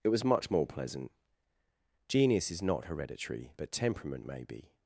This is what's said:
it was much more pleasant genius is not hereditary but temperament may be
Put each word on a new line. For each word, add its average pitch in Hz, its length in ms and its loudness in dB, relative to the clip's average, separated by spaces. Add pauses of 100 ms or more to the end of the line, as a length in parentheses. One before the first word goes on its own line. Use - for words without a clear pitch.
it 107 60 4
was 113 140 4
much 127 260 2
more 82 160 4
pleasant 65 460 -8 (960)
genius 131 440 4
is 85 100 -8
not 92 240 0
hereditary 64 720 -6
but 76 140 -8
temperament 73 540 -2
may 64 180 -8
be - 280 -14 (160)